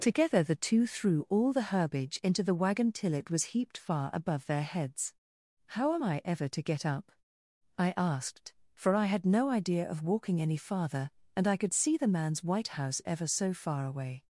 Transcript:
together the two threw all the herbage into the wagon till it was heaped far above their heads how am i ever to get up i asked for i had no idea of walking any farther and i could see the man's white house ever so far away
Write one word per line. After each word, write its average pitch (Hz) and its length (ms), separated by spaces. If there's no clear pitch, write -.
together 254 400
the 156 140
two 226 320
threw 170 420
all 233 240
the 262 80
herbage 156 600
into 185 180
the 185 140
wagon 202 360
till 196 220
it 143 160
was 165 240
heaped 247 240
far 143 360
above 160 340
their 147 160
heads 151 500
how 285 260
am 330 100
i 175 220
ever 160 240
to 147 160
get 156 220
up 143 260
i 180 200
asked - 560
for 190 200
i 208 120
had 190 180
no 226 240
idea 175 420
of 156 100
walking 180 400
any 156 140
farther 151 560
and 190 140
i 196 80
could 190 160
see 311 240
the 269 100
man's 160 380
white 190 240
house 135 360
ever 165 220
so 190 260
far 143 320
away 135 380